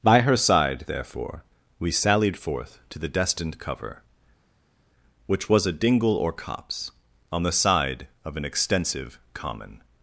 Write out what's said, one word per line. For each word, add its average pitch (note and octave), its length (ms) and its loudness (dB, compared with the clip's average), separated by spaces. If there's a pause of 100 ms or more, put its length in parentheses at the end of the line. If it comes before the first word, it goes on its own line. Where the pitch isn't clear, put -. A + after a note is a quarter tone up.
By A#2 180 8
her C3 140 4
side, D2+ 520 2
therefore, C2+ 560 -8 (360)
we E2+ 120 0
sallied G#2 440 2
forth - 460 -8 (100)
to - 100 -14
the D#2 100 -6
destined F2 500 -4
cover, A1+ 420 -10 (1200)
which G2 220 -2
was G2+ 180 6
a F2+ 60 0
dingle A2+ 440 2
or E2 160 0
copse - 580 -12 (400)
on E2+ 140 -2
the F2+ 80 0
side C#2 560 0 (160)
of D#2 120 -10
an D2 80 -6
extensive C#2+ 760 -2 (140)
common. G#1 500 -10 (180)